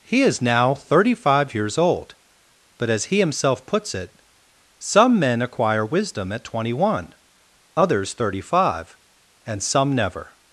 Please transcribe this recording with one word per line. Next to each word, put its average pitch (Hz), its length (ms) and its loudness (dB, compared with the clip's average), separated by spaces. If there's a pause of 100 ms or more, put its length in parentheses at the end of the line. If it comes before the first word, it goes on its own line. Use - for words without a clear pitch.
He 262 220 0
is 190 180 2
now 123 340 2
thirty 214 400 2
five 139 380 0
years 107 240 -4
old, 160 380 0 (640)
but 117 120 -4
as 110 160 -2
he 196 140 -2
himself 143 460 -2
puts - 300 -6
it: - 260 -12 (560)
"Some 226 420 4
men 123 220 2
acquire 110 440 0
wisdom 107 460 -4
at 110 140 -10
twenty 117 300 -6
one, 135 400 -2 (640)
others 139 380 0
thirty 98 260 -4
five, 110 560 -2 (480)
and 104 180 -8
some 139 300 0
never." 95 380 -4 (220)